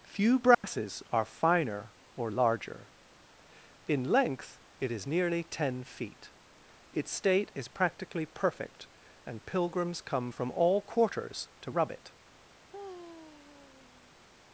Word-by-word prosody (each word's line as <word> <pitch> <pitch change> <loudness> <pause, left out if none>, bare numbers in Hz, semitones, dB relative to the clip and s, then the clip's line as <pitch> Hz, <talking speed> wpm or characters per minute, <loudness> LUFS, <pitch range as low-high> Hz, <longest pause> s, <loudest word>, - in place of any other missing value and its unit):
Few 230 +6 +3
brasses 235 - +4
are 115 -2 +3
finer 115 -13 +1 0.2
or 115 -3 -3
larger; 115 -1 0 1.0
in 140 -4 +1
length 155 - +1 0.2
it 130 -3 -2
is 110 -1 -5
nearly 170 +2 +1
ten 135 -6 -3
feet, - - -11 0.6
its - - -3
state 195 +1 +2
is 135 -4 -7
practically 175 -2 -1
perfect, - - -4 0.4
and 110 - -10
pilgrims 175 -1 -1
come 125 -2 -3
from 125 +1 -5
all 180 +4 +4
quarters 225 0 0
to - - -8
rub - - +1
it. - - -15
165 Hz, 110 wpm, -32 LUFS, 125-190 Hz, 1.0 s, brasses